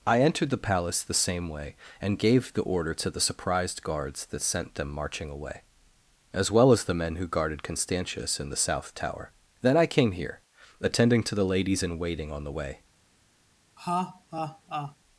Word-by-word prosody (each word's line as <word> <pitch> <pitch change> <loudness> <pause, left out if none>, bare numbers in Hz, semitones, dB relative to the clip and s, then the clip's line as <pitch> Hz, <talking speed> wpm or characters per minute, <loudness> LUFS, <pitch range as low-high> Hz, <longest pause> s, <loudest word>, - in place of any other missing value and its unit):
I 115 +2 +5
entered 160 +2 +3
the - - 0
palace 90 -2 0
the - - -7
same 90 -1 +2
way, 75 -3 -10 0.3
and 100 0 -1
gave 120 +5 +4
the - - 0
order 85 -3 -2
to - - -2
the - - -5
surprised 90 0 0
guards 70 -3 -5
that - - -9
sent - - -1
them 70 - -5
marching 75 +1 -6
away, 70 +1 -11 0.7
as 95 +1 +1
well 120 +5 +8
as 115 - +5
the 90 - -1
men 85 -1 -3
who 90 0 -5
guarded 75 -3 -2
Constantius 90 -1 -2
in - - -7
the - - -8
south - - 0
tower. - - -7 0.3
Then 130 +6 +5
I 165 - +8
came 120 -9 +3
here, 90 - -8 0.4
attending 120 0 +5
to 110 - -3
the 100 -2 +2
ladies 95 0 +1
in 85 -3 -4
waiting 85 -3 -5
on 75 0 -8
the 70 - -8
way.' 70 -2 -8
90 Hz, 180 wpm, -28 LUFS, 80-105 Hz, 0.7 s, well